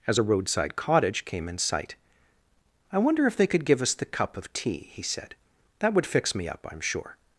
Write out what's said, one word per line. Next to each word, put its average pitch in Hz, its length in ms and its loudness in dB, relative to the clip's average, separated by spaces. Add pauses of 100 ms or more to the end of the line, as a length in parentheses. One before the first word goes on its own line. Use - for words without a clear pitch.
As 117 120 2
a 120 40 4
roadside 95 540 0
cottage 147 500 2
came 85 220 -6
in 87 100 -8
sight, - 380 -4 (960)
"I 190 60 0
wonder 294 300 4
if 214 80 0
they 196 120 6
could 156 180 2
give 135 160 4
us - 120 0
the - 120 -4
cup - 300 -2
of - 180 -10
tea," - 380 -4
he 92 100 -14
said; - 340 -8 (440)
"that 214 140 2
would 185 120 4
fix - 280 0
me 87 140 -4
up, 73 240 -10
I'm 80 80 -12
sure." - 380 -6 (200)